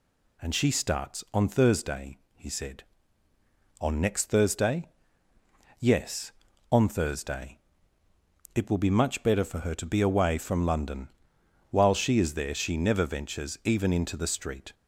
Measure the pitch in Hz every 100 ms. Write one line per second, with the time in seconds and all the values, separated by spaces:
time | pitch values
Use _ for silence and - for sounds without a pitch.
0 | _ _ _ _ 82 78 143 - - 71
1 | 69 - - 104 98 - 127 101 - 67
2 | 67 - _ _ 76 - 69 69 _ _
3 | _ _ _ _ _ _ _ _ 80 76
4 | 98 - - 107 101 - 107 156 - _
5 | _ _ _ _ _ _ _ _ 120 98
6 | - - - _ _ _ _ 120 107 -
7 | 78 69 - 65 64 - _ _ _ _
8 | _ _ _ _ - - 101 101 95 101
9 | 135 - 113 101 92 87 82 80 82 104
10 | 101 98 87 82 - 92 85 80 71 67
11 | 67 _ _ _ _ _ _ 98 98 98
12 | - 120 82 73 71 73 - 80 92 101
13 | 78 71 71 - 71 - 113 110 95 87
14 | 82 80 82 - 80 67 - _